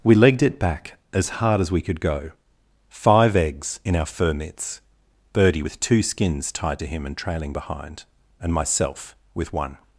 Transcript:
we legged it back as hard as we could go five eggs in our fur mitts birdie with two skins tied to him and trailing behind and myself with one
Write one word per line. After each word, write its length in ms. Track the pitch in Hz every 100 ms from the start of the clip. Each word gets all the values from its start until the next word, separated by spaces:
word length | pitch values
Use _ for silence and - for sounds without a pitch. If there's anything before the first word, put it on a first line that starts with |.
we 120 | 113
legged 260 | 107 131 131
it 180 | 143 -
back 380 | 92 78 - - _
as 160 | 98 92
hard 320 | - 113 104
as 100 | 85
we 100 | 90
could 180 | - 82
go 320 | 87 73 80 _ _ _ _ _ _
five 460 | - 117 107 113
eggs 440 | 98 78 69 - -
in 100 | -
our 120 | 85 76
fur 260 | - 85
mitts 480 | 73 78 - - - _ _ _ _ _
birdie 320 | 107 95 76
with 180 | 76 -
two 240 | - 113
skins 480 | 101 - 95 71 -
tied 280 | - 82 73
to 100 | 71
him 200 | 80 71
and 100 | 69
trailing 360 | - 82 76
behind 520 | 71 - 76 76 78 - _ _ _
and 120 | 85
myself 640 | 82 73 - 76 69 - _ _
with 200 | 85 82
one 240 | 82 69 69 _